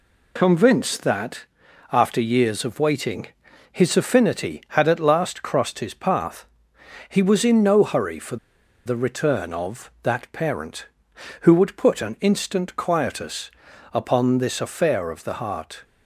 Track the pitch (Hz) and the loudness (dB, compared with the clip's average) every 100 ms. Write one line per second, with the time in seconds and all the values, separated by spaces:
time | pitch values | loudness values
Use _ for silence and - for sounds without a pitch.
0 | _ _ _ - 185 170 240 170 - - | _ _ _ 0 4 6 4 4 -2 -4
1 | 139 101 117 - - _ _ _ _ 127 | -4 -4 -6 -12 -20 _ _ _ _ 2
2 | 117 - 113 123 117 104 123 - 151 143 | 2 0 0 2 2 -2 -8 -2 -2 -2
3 | 123 90 - _ _ _ _ - 175 - | -4 -8 -12 _ _ _ _ 0 2 2
4 | - 254 208 - 92 76 - - 131 170 | 2 2 2 0 -8 -10 -2 2 2 2
5 | 151 160 180 - - 143 120 - 104 - | 2 2 -2 -10 -4 -2 -2 -6 -10 -6
6 | - 156 82 - - _ _ _ - - | -2 -2 -4 -12 -20 _ _ _ -20 -20
7 | - 196 190 214 240 226 202 208 - 139 | -2 0 4 4 4 4 4 4 4 0
8 | 92 80 - 117 _ _ _ _ - 120 | -2 -8 -12 -14 _ _ _ _ -6 -4
9 | 123 - 151 117 85 85 90 123 - _ | -4 -2 -2 -2 -4 -8 -8 -10 -18 _
10 | - 120 - - 160 92 78 - - _ | -4 -4 -8 -8 -6 -6 -8 -14 -18 _
11 | _ - - - - 170 190 - 247 - | _ -20 -20 2 4 6 4 2 0 2
12 | 110 117 202 196 - 190 180 - - 165 | -8 -2 0 0 -2 -4 -4 -6 -2 0
13 | 113 - - - - _ - - - 120 | 0 -6 -12 -12 -14 _ -20 -20 -6 -6
14 | - 127 127 127 123 - 110 - 170 110 | 0 0 2 0 -2 -6 -10 -2 0 0
15 | 85 78 - 92 110 87 80 - _ _ | -4 -8 -10 -8 -8 -8 -10 -20 _ _